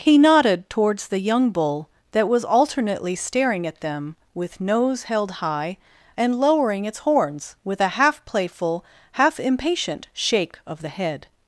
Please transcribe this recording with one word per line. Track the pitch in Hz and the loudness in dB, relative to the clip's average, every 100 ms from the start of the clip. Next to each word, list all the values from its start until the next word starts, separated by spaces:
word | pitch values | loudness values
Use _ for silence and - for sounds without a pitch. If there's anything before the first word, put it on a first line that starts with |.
He | - 294 | 6 6
nodded | 302 311 247 175 - | 8 6 4 0 -2
towards | - 208 202 - | 0 0 0 -4
the | 196 | -4
young | 196 233 254 | 0 2 2
bull, | 175 151 147 156 _ _ | 0 -2 -2 -8 _ _
that | 220 208 | -2 2
was | 240 | 0
alternately | - 226 285 - 214 196 180 | 2 2 2 0 -4 -4 -4
staring | 180 - 254 262 190 170 | -6 -4 -2 0 -2 -6
at | - | -6
them | 156 147 147 156 _ | -8 -6 -8 -14 _
with | 175 175 - | -10 -10 -6
nose | 190 220 262 254 | -2 0 0 -2
held | - 220 202 | -4 -4 -4
high | 185 160 147 160 190 _ _ _ - | -6 -4 -4 -6 -10 _ _ _ -4
and | 240 247 | -2 2
lowering | 277 311 247 196 | 2 2 0 -2
its | 208 - | -6 -4
horns | 302 294 151 147 - - | 0 2 0 -6 -16 -12
with | 190 190 | -8 -2
a | 190 | -2
half | 208 294 - | 2 2 2
playful, | - 214 180 - 170 170 _ _ _ | -6 -4 -4 -4 -4 -4 _ _ _
half | - 294 - | 0 0 2
impatient | 262 254 285 349 - 147 - | -2 -2 -2 -4 -4 -8 -10
shake | - - 214 165 - | -6 0 0 0 -8
of | - 156 | -14 -12
the | 156 | -10
head. | 190 175 139 - _ | -6 -6 -6 -14 _